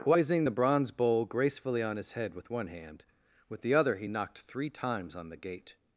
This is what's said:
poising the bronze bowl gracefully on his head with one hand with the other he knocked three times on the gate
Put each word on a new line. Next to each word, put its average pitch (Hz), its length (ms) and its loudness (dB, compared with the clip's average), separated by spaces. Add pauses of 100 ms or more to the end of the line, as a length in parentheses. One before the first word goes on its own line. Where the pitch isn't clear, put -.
poising 160 440 4
the 139 60 4
bronze 127 420 2
bowl 117 340 2
gracefully 123 580 -2
on 107 140 -2
his 104 160 -10
head 110 200 -6
with 87 160 -14
one 113 180 -4
hand 80 360 -14 (460)
with 110 100 -10
the 117 140 0
other 139 240 4
he 104 100 -8
knocked 104 360 -6
three 139 280 -8
times 107 460 -6
on 85 140 -10
the 80 60 -12
gate 92 380 -12 (220)